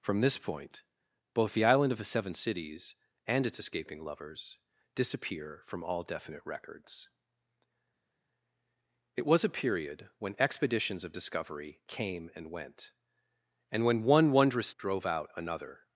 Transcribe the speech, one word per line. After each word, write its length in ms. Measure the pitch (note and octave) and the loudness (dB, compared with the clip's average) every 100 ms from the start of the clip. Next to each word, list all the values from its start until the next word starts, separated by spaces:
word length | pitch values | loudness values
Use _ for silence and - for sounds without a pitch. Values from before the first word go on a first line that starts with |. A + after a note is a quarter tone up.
From 200 | - G2+ | 0 2
this 180 | C3 - | 2 2
point 440 | - D2+ C#2+ - _ _ _ _ _ | -4 -6 -8 -16 _ _ _ _ _
both 200 | - A2 | 0 2
the 100 | A2+ | 6
Island 300 | A2 C3+ C#3+ | 6 8 6
of 40 | A2 | 0
the 60 | |
Seven 300 | G#2+ A#2 F#2+ | -2 -2 -2
Cities 640 | E2+ - F2+ D#2 D#2 - - _ _ | -4 -2 -2 -6 -10 -12 -14 _ _
and 200 | - B2+ | -2 0
its 120 | A#2+ - | 0 -2
escaping 440 | - E2 D#2 D#2 | -4 -4 -6 -10
lovers 560 | D#2 D2 D2+ D#2 - - _ _ _ | -10 -10 -12 -12 -14 -16 _ _ _
disappear 680 | - B2+ B2 - E2 D2+ D2+ | -2 -2 -2 -6 -8 -8 -12
from 180 | - F2+ | -8 -6
all 220 | E2+ F2 | -2 -2
definite 380 | F2 E2 - D2+ | -2 -8 -8 -12
records. 640 | - D2 - D#2 - - - _ _ _ _ _ _ _ _ _ _ _ _ _ _ _ _ _ _ _ _ - | -8 -10 -10 -16 -12 -12 -12 _ _ _ _ _ _ _ _ _ _ _ _ _ _ _ _ _ _ _ _ -4
It 100 | F3+ | 4
was 160 | E3 | 4
a 160 | G3+ - | 4 0
period 520 | B2+ F#2 C#2+ D2+ - _ | 0 0 -4 -10 -16 _
when 180 | G2+ G2+ | -8 2
expeditions 640 | C#3 - C3+ A2+ - F#2+ | 0 2 0 2 0 -4
of 80 | F2 | -6
discovery 680 | F2+ - E2 D#2+ D2 D2+ - - | -6 -4 -4 -4 -8 -10 -14 -14
came 420 | - G2+ F2+ E2 E2+ | -6 -4 -4 -10 -12
and 160 | D#2+ | -10
went, 400 | E2+ C#2 - - _ _ _ _ _ _ _ _ | -10 -10 -14 -18 _ _ _ _ _ _ _ _
and 120 | G#2+ | 0
when 200 | A#2+ A#2 | 2 2
one 260 | A2 D3+ D#3 | 6 8 8
wondrous 420 | C3+ C#3 B2 - - | 8 6 4 -4 -4
drove 300 | G2 G2 F2+ | -2 0 0
out 220 | E2 D#2 - | -2 -4 -8
another. 460 | E2+ D#2+ C2+ C2+ _ | -6 -6 -8 -16 _